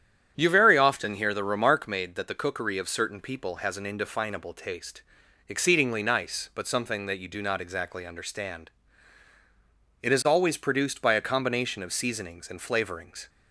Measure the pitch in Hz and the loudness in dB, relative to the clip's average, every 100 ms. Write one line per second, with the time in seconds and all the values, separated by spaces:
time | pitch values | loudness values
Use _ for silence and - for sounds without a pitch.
0 | _ _ _ - 165 190 220 151 139 131 | _ _ _ 0 4 8 8 8 6 4
1 | 107 98 104 101 101 104 117 151 - 98 | -6 0 0 0 0 4 4 4 0 -4
2 | 90 90 95 - 147 - 110 95 92 - | -4 -6 -6 -4 -4 -2 -2 -2 -4 -2
3 | 110 101 110 131 95 87 101 95 101 104 | -2 -2 -10 -6 -6 -4 -4 -4 -6 -4
4 | 101 - 107 98 85 - - 90 - - | -4 -2 -4 -6 -10 -10 -8 -8 -10 -16
5 | _ _ _ _ - 101 - 170 127 113 | _ _ _ _ -10 0 4 4 4 0
6 | 107 117 87 - - - 101 127 - 104 | 2 0 -2 -8 -8 -8 -2 -2 -2 -4
7 | 98 98 90 104 101 95 87 92 90 92 | -4 -6 -6 -6 -2 -4 -4 -6 -6 -8
8 | 87 85 - - 101 82 80 _ _ _ | -10 -10 -10 -8 -8 -10 -16 _ _ _
9 | - - - _ _ _ _ _ _ _ | -20 -20 -20 _ _ _ _ _ _ _
10 | 120 131 147 165 180 - - 135 139 - | 2 4 6 4 4 0 0 0 0 2
11 | 123 107 - 131 127 120 123 - 90 - | 4 4 2 0 0 0 -2 -6 -6 -4
12 | 123 110 90 85 - 90 - 117 101 85 | -4 -4 -8 -12 -14 -12 0 2 2 -4
13 | 87 - - _ _ | -10 -16 -18 _ _